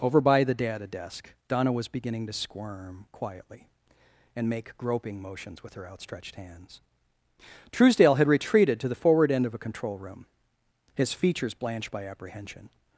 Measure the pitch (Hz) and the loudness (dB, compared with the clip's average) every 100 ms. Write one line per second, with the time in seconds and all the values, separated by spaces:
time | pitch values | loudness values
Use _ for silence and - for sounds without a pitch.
0 | 123 147 135 139 131 120 120 107 98 95 | 4 4 6 4 2 -2 -4 -6 -10 -10
1 | 87 - - _ _ 127 127 120 113 131 | -12 -16 -20 _ _ -2 0 -2 -6 -8
2 | 120 113 110 104 - 95 107 95 92 92 | -8 -8 -8 -10 -10 -10 -12 -12 -14 -16
3 | 104 - 110 92 - - _ _ _ _ | -20 -12 -12 -12 -20 -20 _ _ _ _
4 | _ _ _ 120 113 117 113 - 120 120 | _ _ _ -6 -4 -4 -8 -8 -4 -4
5 | 113 101 95 95 - 82 - - 90 92 | -6 -12 -12 -14 -14 -16 -16 -16 -16 -16
6 | - 90 - - 90 82 90 - _ _ | -14 -14 -14 -16 -18 -18 -20 -20 _ _
7 | _ _ _ _ - - - - 254 220 | _ _ _ _ -20 -20 -16 4 6 8
8 | 165 131 147 147 - 220 175 113 131 120 | 8 8 4 4 4 4 6 2 -4 0
9 | 170 160 151 131 123 110 113 - 113 98 | 4 6 4 2 0 -4 -10 -8 -8 -8
10 | 95 92 - _ _ _ _ _ _ - | -12 -16 -20 _ _ _ _ _ _ -4
11 | 131 - 185 - 120 - 120 113 - 107 | -4 0 0 0 -6 -6 -6 -6 -8 -10
12 | 98 98 92 104 101 92 101 _ _ | -10 -12 -14 -14 -16 -18 -20 _ _